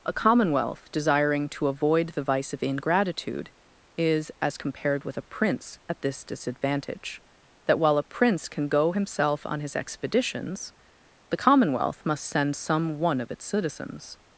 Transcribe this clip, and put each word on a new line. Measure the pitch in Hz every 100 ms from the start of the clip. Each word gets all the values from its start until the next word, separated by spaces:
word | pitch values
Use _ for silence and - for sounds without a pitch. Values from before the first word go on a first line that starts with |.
A | -
commonwealth | - 220 240 190 139 117 - -
desiring | 156 147 143 147 147 147
to | - 143
avoid | 139 151 160 165
the | 165
vice | 139 135 139
of | 139
ingratitude | 131 135 156 180 196 - - - - _ _ _ _
is, | - 165 156 156 -
as | 143 -
compared | 143 - 143 143
with | -
a | - -
prince, | - 214 123 - - -
at | -
this | 139 135
disadvantage, | - - - 127 139 143 - - - - _ _ _ _
that | - 151
while | 156 147
a |
prince | - - 247 175 -
can | - 147
go | 147 160
himself | 190 196 - 147 147
on | - 147
his | 147
expeditions, | - - - 135 240 247 - - 190 - _ _ _ _ _ _
the | -
commonwealth | - 277 185 127 - -
must | - 151
send | - 151 143
some | 143 - 156 165 147
one | 170 135
of | 120
its | 160
citizens. | - 208 165 - 135 - - - _